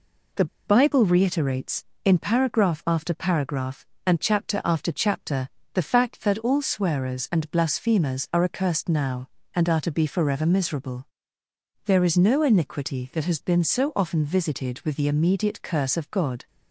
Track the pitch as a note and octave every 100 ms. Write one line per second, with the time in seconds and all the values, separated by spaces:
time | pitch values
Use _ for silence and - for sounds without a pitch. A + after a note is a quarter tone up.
0 | _ _ _ - D#3+ _ - G#3+ D4 C#4
1 | F#3+ F3+ F#3+ E3+ C#3 C3 - - - _
2 | G3 F3+ - A#3+ C4 - G3 D#3 - E3
3 | - E3 F3 E3 C3+ C#3 C3 C3+ - -
4 | - E3 - G#3 - G3+ - E3 - -
5 | G#3 F#3+ - C#3 C3 - _ - - A#3+
6 | B3 - G#3 G3+ A3+ C#4+ C4+ - F#3+ C#3+
7 | C3 B2+ - E3 D3+ E3+ E3 - - A3
8 | C#3+ C3 - E3+ F3 - F#3+ D#3+ - D#3
9 | C3+ B2+ B2+ - - F3+ E3+ D#3+ D#3+ D#3+
10 | D#3 - D3 C#3 D#3+ F#3+ F3 C#3+ B2+ B2
11 | - _ _ _ _ _ _ _ - F#3
12 | F3+ F3 F#3+ C#4 D4+ G3+ D3+ - C3+ C3
13 | B2+ E3 D#3 E3 - F3 E3 - C#4+ -
14 | F3+ D#3+ D3 F#3 E3+ C#3 B2+ B2 D#3 D3
15 | C#3+ D3 E3+ F#3+ G#3 - - D#3 C3+ -
16 | D3 G3+ C#3+ B2 - _ _